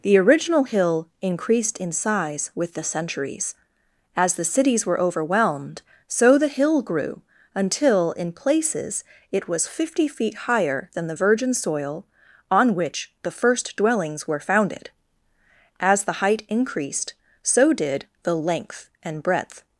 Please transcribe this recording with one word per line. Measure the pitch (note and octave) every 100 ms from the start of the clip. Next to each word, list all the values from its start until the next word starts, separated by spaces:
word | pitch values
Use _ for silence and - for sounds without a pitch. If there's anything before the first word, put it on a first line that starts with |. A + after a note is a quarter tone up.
The | G3 G3
original | F#3+ D#4+ E4 D#4+
hill | C4 G#3+ F3 D#3+ E3 _
increased | F#3+ E3+ - A3+ G#3+ -
in | F#3
size | D#3+ A3 G#3+ D#3 D3 -
with | - E3+
the | -
centuries. | D#3 D#3+ E3 - C#3 - - - _ _ _ _ _
As | - F3+
the | -
cities | E3+ - C4+ A3+ -
were | F3
overwhelmed, | F3+ E3+ D#3 G3+ G#3+ C#3+ C#3+ D#3+ _ _ _
so | - B3 C#4
the | D4
hill | C4 D4 D#4
grew | A3 D#3+ - - _ _ _
until | G3 F#3+ - D4 G3+ E3+
in | - F3
places | E3+ C4+ D#4+ D#4 D3 - - - - _
it | G3 -
was | E3 -
fifty | - D#4+ - D4
feet | - A3
higher | - - A#3 D#3+ C3+ -
than | - E3
the |
virgin | D#3+ F#3+ A3 B3+
soil | B3 F#3 D3+ C#3+ D#3 - _ _ _ _
on | F#3+ B3
which | F3+ D#3 - - _
the | F3+
first | - A#3+ A#3+ - -
dwellings | G#3 A#3 D#3 D3+ -
were | D3+
founded. | - G3+ G3 - - _ _ _ _ _ _ _ _ _
As | F#3 G3+
the | - E3
height | G3 A3 -
increased, | A3 B3+ E3+ C#3 - - - _ _
so | - - D4
did | D4+ D3 C#3 - _
the | - E3
length | D#3 E3 - - - _
and | E3+ D#3
breadth. | D#3+ E3+ - - _